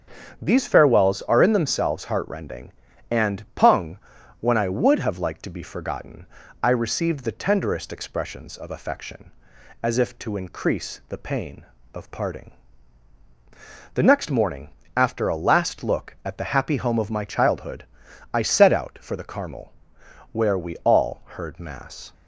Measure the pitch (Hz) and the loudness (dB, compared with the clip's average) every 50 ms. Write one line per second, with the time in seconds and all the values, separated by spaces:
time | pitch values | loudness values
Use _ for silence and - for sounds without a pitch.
0 | - - - - - - - - 110 127 220 262 - - - 170 151 139 117 107 | -20 -20 -20 -20 -20 -20 -16 -6 0 2 2 2 2 6 6 8 8 8 8 6
1 | 98 98 98 - - - 117 123 156 208 220 196 160 - - - 95 76 78 90 | 6 6 2 0 0 2 6 6 6 6 4 2 0 0 0 0 0 0 -2 -4
2 | - - 113 98 - - - 80 80 67 64 62 65 - - - - _ _ - | -4 -2 -2 -2 -2 -4 -8 -10 -10 -10 -10 -12 -12 -16 -18 -20 -20 _ _ -20
3 | - - 117 117 110 104 101 98 104 - _ - 214 240 175 110 87 80 92 101 | -6 -2 0 2 2 2 0 -4 -8 -12 _ 6 6 6 6 6 0 -6 -10 -14
4 | _ - - - - - - - - 120 120 113 101 92 95 110 170 269 294 214 | _ -20 -20 -20 -20 -20 -14 -2 0 2 2 2 2 0 0 2 2 2 2 2
5 | 127 123 90 90 87 82 82 - - 101 85 87 85 - - 90 80 82 73 62 | 0 -4 -2 -2 -4 -4 -4 -6 -12 -10 -10 -10 -12 -8 -10 -8 -6 -6 -6 -6
6 | - - - - 82 - - - - - - - - 120 127 117 117 113 - - | -8 -14 -16 -18 -20 -20 -20 -20 -20 -20 -8 -2 0 2 2 2 0 -4 -2 -2
7 | 170 165 165 139 120 117 101 - - - 208 202 135 107 90 82 - - - - | -2 -2 -2 -2 -4 -6 -6 -4 -2 0 0 0 0 -2 -2 -4 -4 -10 -12 -12
8 | - - - 85 78 - - 67 73 73 - - 82 85 82 - - - 73 - | -12 -6 -6 -6 -6 -6 -10 -14 -14 -16 -14 -14 -10 -10 -10 -8 -6 -8 -8 -8
9 | - - - - - - - - - - - - - - - - - 120 117 120 | -10 -16 -16 -16 -20 -20 -20 -20 -20 -20 -20 -20 -20 -20 -12 -4 -4 -2 2 2
10 | 123 - - - - 113 104 98 92 90 - - - 170 120 90 - - - - | 0 0 -2 -10 -8 -6 -4 -4 -6 -8 -10 -4 -2 -2 -2 -2 -4 -10 -14 -16
11 | - _ - - - - 143 123 90 73 - - - - _ _ - - - 90 | -12 _ -12 -10 -6 -6 -6 -6 -6 -8 -12 -16 -20 -20 _ _ -20 -14 -14 -14
12 | - - - - 104 95 80 - - - - - - - - - - - _ - | -12 -12 -8 -4 -4 -4 -4 -8 -14 -18 -20 -20 -20 -20 -20 -20 -20 -20 _ -20
13 | _ _ - _ - - - _ _ - - - - - - - - - - - | _ _ -20 _ -20 -20 -20 _ _ -20 -20 -20 -20 -20 -20 -20 -20 -6 -2 2
14 | 143 220 285 277 - - 135 120 107 92 76 67 69 73 - - - - - 127 | 4 4 4 4 2 -2 0 0 0 0 -2 -8 -12 -16 -20 -20 -20 -6 0 0
15 | 127 120 - - 110 95 82 80 82 - 143 175 170 - - - - 110 95 73 | 0 0 0 -2 -2 -2 0 0 2 4 4 4 2 -2 -8 -6 -2 -2 -2 -2
16 | - - - - - 98 98 - 95 - - 139 131 - 151 117 - 123 117 117 | -2 -12 -20 -10 -10 -10 -8 -8 -8 -2 -2 -2 0 0 -4 -2 0 0 0 0
17 | 107 101 110 107 104 - - - 127 127 92 82 - 80 65 - - _ - - | -2 -2 -4 -6 -6 -4 0 2 2 2 2 -2 -4 -10 -10 -10 -14 _ -20 -20
18 | - - - - - - - 120 110 - - - 202 180 117 80 65 - - - | -20 -20 -20 -20 -14 -4 -4 -2 -2 -2 6 6 6 6 6 2 -2 -8 -14 -20
19 | - - 107 80 87 - - 104 92 82 67 53 50 - - - - _ _ - | -8 -8 -8 -8 -8 -10 -8 -8 -8 -8 -10 -12 -14 -16 -20 -20 -20 _ _ -20
20 | - - - - - - - 110 113 107 98 92 82 87 82 - - 117 113 90 | -20 -20 -20 -20 -20 -8 -2 0 2 2 2 0 -2 -6 -8 0 4 6 6 6
21 | 64 58 - - - - - - 87 80 78 - 85 78 69 58 - - - - | 4 2 -6 -12 -16 -16 -10 -8 -8 -8 -8 -10 -12 -12 -12 -12 -14 -16 -16 -16
22 | - - - _ _ | -18 -18 -20 _ _